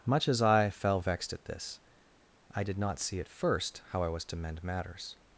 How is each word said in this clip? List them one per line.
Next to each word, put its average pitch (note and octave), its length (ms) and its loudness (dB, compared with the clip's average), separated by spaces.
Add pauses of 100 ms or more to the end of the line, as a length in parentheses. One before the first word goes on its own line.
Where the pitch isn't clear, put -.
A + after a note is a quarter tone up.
Much C#3 220 2
as A#2+ 140 4
I G#2+ 280 6
fell G2 300 2
vexed F2+ 360 -2
at - 120 -12
this, - 360 -10 (720)
I G2+ 80 -2
did G2 140 -2
not G2+ 220 0
see - 200 -4
at E2+ 100 -6
first - 600 -2
how F2+ 140 -2
I E2 60 0
was E2 160 -4
to - 120 -8
mend D#2+ 260 -6
matters. F2+ 560 -8 (200)